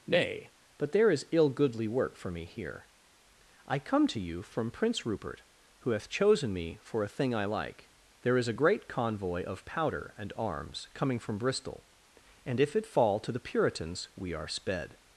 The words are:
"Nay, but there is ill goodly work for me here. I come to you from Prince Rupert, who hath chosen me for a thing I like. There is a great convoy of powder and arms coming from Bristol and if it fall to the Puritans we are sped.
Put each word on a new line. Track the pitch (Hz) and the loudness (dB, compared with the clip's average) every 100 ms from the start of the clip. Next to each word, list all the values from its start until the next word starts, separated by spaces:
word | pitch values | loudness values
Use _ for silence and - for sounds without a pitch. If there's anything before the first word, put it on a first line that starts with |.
| - | 2
"Nay, | 175 95 92 - _ _ - | 2 2 -4 -12 _ _ -6
but | 147 | 0
there | 202 226 | 4 4
is | 147 - | 4 2
ill | 165 151 | 4 4
goodly | 127 143 117 110 | 4 0 2 -2
work | 123 95 | 0 -2
for | - 98 | -4 -8
me | 85 | -6
here. | 82 - 80 50 - _ _ _ _ _ - - | -8 -8 -8 -10 -18 _ _ _ _ _ -20 -20
I | - 139 | -4 -4
come | - 277 311 | 2 4 4
to | - | 2
you | 87 85 | -4 -6
from | 107 - 113 | -4 -2 -2
Prince | - 226 233 | 0 0 0
Rupert, | 120 95 - - - _ _ _ | -2 -4 -4 -12 -16 _ _ _
who | - | -2
hath | 107 - | -2 -2
chosen | - 202 214 117 | 2 6 6 2
me | 92 82 80 | -2 -4 -8
for | - 113 | -6 -2
a | 104 | -2
thing | - 135 | 0 0
I | 113 | 0
like. | 101 101 65 - - _ _ _ | 0 -2 -4 -8 -20 _ _ _
There | 123 127 | 2 2
is | 120 | 2
a | |
great | 107 156 226 - | 2 4 2 -2
convoy | - 117 104 95 87 | -2 0 0 -2 -2
of | - 92 - | -4 -8 -8
powder | 165 151 87 - - | -2 -2 -2 -8 -12
and | 104 - | -10 -4
arms | 113 76 80 - - | -4 -4 -8 -12 -14
coming | - 139 120 | -4 -2 -2
from | - 104 | -4 -2
Bristol | 123 127 - - _ _ _ - - - - | -2 -2 -8 -12 _ _ _ -20 -20 -12 -4
and | 123 | 2
if | 147 220 | 2 2
it | 214 | 0
fall | 151 113 104 | 4 4 2
to | - | -2
the | 123 | -6
Puritans | - 240 160 - 82 87 - - | -2 2 2 0 -6 -8 -10 -8
we | 92 | -6
are | 78 80 | -6 -6
sped. | - - 90 64 - _ | -6 -4 -4 -6 -14 _